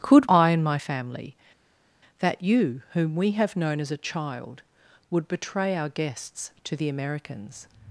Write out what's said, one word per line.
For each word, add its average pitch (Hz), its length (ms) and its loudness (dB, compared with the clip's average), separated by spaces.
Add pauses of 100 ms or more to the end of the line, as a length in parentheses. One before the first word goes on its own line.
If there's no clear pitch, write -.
Could 277 280 8
I 165 220 8
and 165 120 2
my 151 140 0
family, 131 640 -8 (840)
that 180 240 0
you, 180 380 2 (100)
whom 160 240 0
we 202 160 0
have 208 240 0
known 156 240 -2
as 143 100 -6
a 147 80 -4
child, 127 640 -8 (480)
would 170 180 0
betray 190 480 -4
our 151 140 -4
guests - 600 -8 (140)
to 165 100 -6
the 151 140 -2
Americans? 139 760 -8 (240)